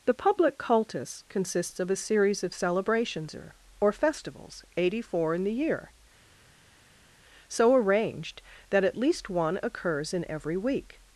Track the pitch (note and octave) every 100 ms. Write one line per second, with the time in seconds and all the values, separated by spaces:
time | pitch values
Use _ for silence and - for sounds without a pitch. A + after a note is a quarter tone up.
0 | - B3 G4 G4 D#4+ - - A3+ A3 D#3
1 | - - - G#3 F#3 F3+ E3+ - F3+ G3
2 | - G#3+ G3+ G3+ F3+ - F3+ F3 G3 A3+
3 | A#3 E3 D#3 - D#3+ - - - G#3 G#3
4 | D4+ D4+ - C#3 - - - - F3+ A3
5 | A3+ F3 D#3+ E3+ G3 A#3 D#4 F#3 - _
6 | _ _ _ - - _ _ _ _ _
7 | _ _ - - _ - A#3 C4 G3 G3+
8 | G3 - D#3+ - - - - G3 F#3+ -
9 | C4+ F4 - F3 D#3+ F#3 A#3+ - F3+ D3
10 | D#3 F#3 - D#3 D3 F3+ A#3 B3 - -
11 | _